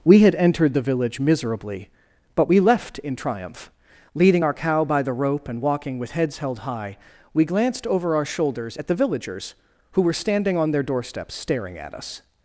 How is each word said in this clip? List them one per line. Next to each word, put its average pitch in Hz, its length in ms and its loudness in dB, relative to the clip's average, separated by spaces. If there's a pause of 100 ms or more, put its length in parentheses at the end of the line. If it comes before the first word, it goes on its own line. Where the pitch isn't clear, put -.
We 196 160 10
had 202 140 6
entered 165 400 4
the 139 80 2
village 123 380 -2
miserably, 113 680 -2 (460)
but 151 160 2
we 185 100 6
left 208 400 2
in 139 160 -6
triumph. 101 540 -8 (460)
Leading 175 280 6
our 151 120 2
cow 160 320 0
by 143 180 0
the 127 100 -2
rope 139 360 -2
and 117 120 -6
walking 143 380 -4
with 120 140 -8
heads 160 260 -2
held 127 220 -6
high, 107 360 -8 (360)
we 160 120 2
glanced 220 400 -2
over 180 300 -2
our 151 100 0
shoulders 120 520 -4
at 147 140 -10
the 175 60 0
villagers, 151 600 -4 (380)
who 190 100 2
were 170 120 2
standing 202 440 -2
on 156 140 0
their 147 100 0
doorsteps 123 520 -6
staring 98 440 -6
at 73 160 -12
us. - 280 -14 (220)